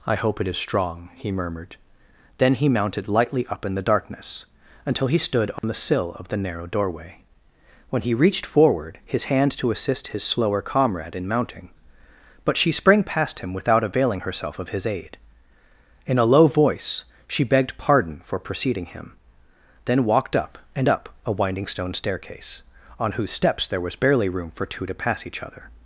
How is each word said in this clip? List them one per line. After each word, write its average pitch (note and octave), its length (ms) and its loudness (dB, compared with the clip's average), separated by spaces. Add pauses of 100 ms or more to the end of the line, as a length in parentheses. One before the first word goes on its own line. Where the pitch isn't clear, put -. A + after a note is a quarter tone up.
"I A2+ 80 2
hope G#2+ 260 -2
it F#2+ 60 0
is F2+ 100 -4
strong," F2 580 -4
he - 160 -6
murmured. E2+ 440 -6 (640)
Then C3 180 4
he C#3 140 2
mounted G#2 380 0
lightly A#2+ 400 2
up - 180 -8
in F#2+ 100 -2
the G2 80 -2
darkness, - 640 -2 (400)
until C3+ 220 0
he D3+ 120 2
stood A2+ 320 0
on - 160 -6
the A2 80 -4
sill F#2+ 380 0
of - 160 -14
the G#2+ 80 -2
narrow F2 280 -4
doorway, F2 540 -4 (720)
when B2 100 0
he A#2 140 0
reached E3 300 2
forward F#2+ 600 4
his - 200 -2
hand C#3 320 2
to A#2+ 140 0
assist - 380 -2
his G#2 140 -4
slower G#2 380 0
comrade F#2+ 540 -2
in F#2 120 -6
mounting, A2 420 -4 (760)
but D3 120 2
she - 140 2
sprang G3 320 6
past - 380 -2
him F#2 120 -6
without A2 300 4
availing A2 380 0
herself - 360 -6
of F2+ 120 -8
his G2+ 180 -4
aid. G2 300 -8 (920)
In B2+ 100 2
a A#2 80 4
low C#3+ 220 8
voice - 560 0 (240)
she - 160 -2
begged C3 340 2
pardon F#2 460 2
for - 160 -6
preceding G2+ 480 -2
him. - 280 -16 (720)
Then B2+ 200 2
walked A2+ 300 2
up F2+ 220 -2 (180)
and C3+ 140 2
up G2 200 0 (160)
a A#2 60 -2
winding F#2+ 360 -2
stone F2+ 260 -4
staircase, - 680 -6 (360)
on A2 140 -2
whose G#2+ 180 -4
steps - 360 0
there F#2 140 -2
was F2 140 -4
barely B2+ 340 2
room F2 220 -4
for - 140 -6
two - 220 -8
to F2+ 80 -6
pass - 320 -4
each - 160 -10
other. - 280 -16 (140)